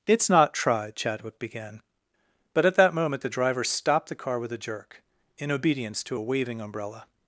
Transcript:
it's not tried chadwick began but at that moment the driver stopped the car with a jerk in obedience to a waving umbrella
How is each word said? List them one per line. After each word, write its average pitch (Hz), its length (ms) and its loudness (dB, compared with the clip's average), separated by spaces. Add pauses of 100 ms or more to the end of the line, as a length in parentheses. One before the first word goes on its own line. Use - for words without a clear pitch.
it's 220 220 4
not 165 240 6
tried 107 420 0
chadwick 110 420 -6
began 110 440 -12 (720)
but 160 100 4
at 185 100 4
that 185 200 6
moment 151 260 -2
the 135 80 -4
driver 127 340 0
stopped - 460 0
the - 60 -8
car 123 240 -6
with 117 120 -8
a 117 60 -6
jerk - 460 -12 (340)
in 147 140 -6
obedience 135 540 -2
to 127 120 -6
a 117 80 -4
waving 120 380 -2
umbrella 107 480 -10 (180)